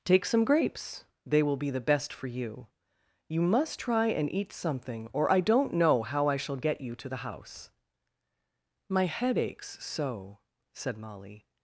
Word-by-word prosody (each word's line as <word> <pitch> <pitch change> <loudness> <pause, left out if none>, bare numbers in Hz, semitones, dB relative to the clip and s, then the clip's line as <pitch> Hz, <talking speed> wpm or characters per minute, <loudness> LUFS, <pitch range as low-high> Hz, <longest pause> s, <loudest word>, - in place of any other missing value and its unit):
"Take 185 0 +5
some 225 -1 +4
grapes, 290 +5 +1 0.2
they 150 0 +5
will 145 -1 +1
be 145 +1 -2
the 130 -3 -4
best 145 0 +3
for - - -9
you; 125 -1 -7 0.6
you 160 +1 -2
must 225 - +2
try 225 -2 +1
and 150 -10 0
eat 200 +2 -2
something, 125 -7 -5
or 150 +3 +1
I 190 -1 +6
don't 245 +8 +3
know 160 -9 +5
how 145 +5 0
I 140 -1 +2
shall 140 0 -4
get 150 +4 -1
you 120 -3 -7
to 130 +2 -10
the 130 - -5
house." 125 - -10 1.2
"My 190 -1 +2
head 240 +9 0
aches - - -4
so," 105 -9 -5 0.3
said - - -5
Molly 105 -1 -14
145 Hz, 175 wpm, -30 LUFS, 125-185 Hz, 1.2 s, I